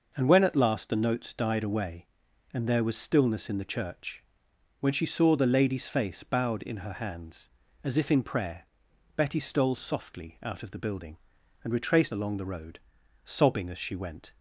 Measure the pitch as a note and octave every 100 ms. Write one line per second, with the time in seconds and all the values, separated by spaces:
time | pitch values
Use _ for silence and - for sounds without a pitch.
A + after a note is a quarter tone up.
0 | _ - C3 F#3 F#3+ C#3+ A#2 A2 - A2+
1 | A2+ A#2 - - A2+ A2+ G#2+ G#2+ F#2 E2+
2 | - _ _ _ _ B2+ A#2 A#2+ A2+ A2
3 | - D#3 B2+ G#2+ - G2+ F#2+ - F2+ -
4 | - - _ _ _ _ _ _ C#3 C3+
5 | E3 - E3 D3+ B2+ C3 C3+ C3 - C#3+
6 | G2+ - - B2+ B2 G#2+ - A2 G2 F2+
7 | A2 E2+ E2 - - _ _ _ C#3+ B2
8 | D3 C#3+ - B2+ F#2 E2+ _ _ _ _
9 | _ - D3 D#3 - D3+ C3 B2+ - C#3
10 | - - E2 - A#2 F#2+ G2 G#2 G#2+ G2
11 | D#2+ D#2 _ _ _ _ A#2 A#2 - E3
12 | D#3+ G#2 G#2 G2+ F#2+ F2 D#2+ - _ _
13 | _ _ - - C#3+ A2 F2+ F2 - F#2+
14 | F#2 D2+ - _